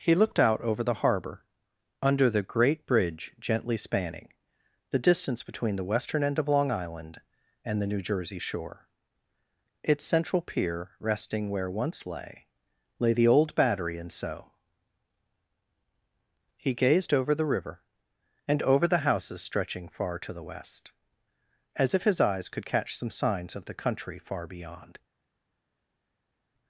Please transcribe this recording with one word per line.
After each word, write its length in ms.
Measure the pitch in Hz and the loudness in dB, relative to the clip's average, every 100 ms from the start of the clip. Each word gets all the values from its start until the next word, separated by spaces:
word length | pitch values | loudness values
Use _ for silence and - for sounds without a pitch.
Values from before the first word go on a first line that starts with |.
He 140 | - | 4
looked 240 | 170 214 - | 4 4 4
out 220 | 120 110 | 4 4
over 220 | 117 110 | 0 0
the 220 | 120 117 | 0 2
harbor, 400 | 135 98 76 - _ _ _ _ _ _ | 2 2 -2 -12 _ _ _ _ _ _
under 300 | 135 139 127 | 0 4 4
the 100 | 107 | 2
great 460 | 98 113 123 160 - | 0 2 2 2 2
bridge 480 | 120 90 80 - _ | 2 2 -4 -14 _
gently 380 | - 113 120 117 | -2 -2 0 0
spanning 560 | - 104 87 82 - _ _ _ _ _ _ | 0 0 -2 -8 -16 _ _ _ _ _ _
the 180 | 131 147 | 2 4
distance 360 | 175 - 120 | 4 2 -2
between 320 | - - 113 | -6 -4 -2
the 140 | 98 92 | -2 0
western 340 | 113 - 151 | -2 0 -2
end 160 | 143 143 | 0 0
of 80 | 147 | 0
Long 240 | 143 143 | 0 2
Island 500 | 104 87 80 80 82 _ _ _ _ | -2 -4 -8 -12 -16 _ _ _ _
and 160 | 117 104 | -4 -2
the 80 | 101 | 0
New 140 | 101 | -2
Jersey 380 | 92 98 87 92 | -2 -4 -4 -6
shore 480 | - 90 82 - _ _ _ _ _ _ _ _ _ _ | -6 -6 -8 -12 _ _ _ _ _ _ _ _ _ _
its 200 | - 147 | 0 2
central 380 | - 165 170 180 | 4 2 2 -2
pier 480 | - - 90 85 90 _ | -2 -2 -2 -2 -8 _
resting 520 | 110 104 - 107 104 | -2 0 0 -2 -2
where 180 | 101 92 | -2 -4
once 380 | 98 135 - 92 | -4 -2 -2 -2
lay 400 | 80 - - _ _ _ _ _ _ | -8 -10 -16 _ _ _ _ _ _
lay 160 | 117 | 2
the 140 | 117 117 | 4 6
old 260 | 135 156 | 6 4
Battery 460 | - 127 98 85 85 | 2 0 0 -4 -6
and 120 | 87 | -4
so 380 | - 85 80 - _ _ _ _ _ _ _ _ _ _ _ _ _ _ _ _ _ _ _ _ _ | -4 -4 -8 -14 _ _ _ _ _ _ _ _ _ _ _ _ _ _ _ _ _ _ _ _ _
he 160 | 139 | -4
gazed 400 | 123 127 170 180 | 0 2 4 2
over 220 | 139 131 | 0 2
the 160 | 147 156 | 0 0
river, 320 | 107 82 87 _ _ _ _ _ _ - | -2 -4 -14 _ _ _ _ _ _ -2
and 160 | 147 | 0
over 240 | 135 139 165 | 4 4 4
the 180 | 170 | 2
houses 380 | 139 101 - 95 | 2 0 -2 -6
stretching 440 | - 107 92 92 87 | -4 -2 -2 -6 -10
far 300 | - 95 87 | -6 -4 -4
to 140 | - | -8
the 100 | 85 | -10
west, 500 | 82 82 - - - _ _ _ _ _ _ _ _ | -10 -8 -4 -6 -8 _ _ _ _ _ _ _ _
as 180 | - 135 | -2 0
if 100 | 185 | 2
his 180 | 220 180 | 2 2
eyes 280 | 113 95 90 | 2 2 -4
could 160 | - | -8
catch 300 | - 117 - | -2 -2 -2
some 140 | - 117 | -4 2
signs 440 | - 127 95 87 | 2 2 -2 -6
of 100 | 101 | -8
the 160 | 92 - | -10 -4
country 360 | 127 107 - 87 | -4 -4 -10 -12
far 300 | - 92 85 | -10 -8 -8
beyond. 500 | 87 85 85 85 - _ _ _ _ _ _ _ _ _ _ _ _ _ _ _ _ | -10 -12 -14 -18 -20 _ _ _ _ _ _ _ _ _ _ _ _ _ _ _ _